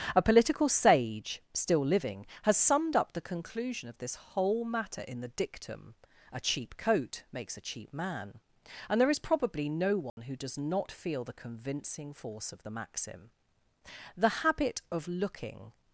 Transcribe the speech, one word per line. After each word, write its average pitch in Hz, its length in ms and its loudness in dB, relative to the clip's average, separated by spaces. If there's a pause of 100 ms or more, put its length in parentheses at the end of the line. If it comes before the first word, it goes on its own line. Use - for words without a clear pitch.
(140)
A 190 60 10
political 233 460 6
sage 120 720 4 (120)
still 151 320 2
living 127 400 0 (180)
has 208 140 6
summed 311 380 2
up - 180 2
the 165 80 -6
conclusion 226 680 -6
of 120 120 -14
this - 160 -6
whole 208 500 0
matter 226 360 -4
in 120 200 -8
the 123 60 -6
dictum: 107 680 -6 (380)
"A 127 80 -8
cheap - 360 -2
coat - 560 0
makes 120 240 -8
a 98 60 -14
cheap - 320 -12
man," 139 460 -8 (500)
and 220 100 4
there 262 120 6
is 294 80 2
probably 170 500 0
no 185 300 2
one 120 240 -8
who 131 120 -8
does 127 220 -8
not 160 340 -2
feel 139 360 -4
the 120 80 -10
convincing 139 800 -8
force 110 400 -10
of 95 80 -20
the 107 80 -10
maxim. 107 600 -10 (840)
The 214 240 2
habit 311 400 2 (100)
of 165 160 -2
looking 175 680 -6 (200)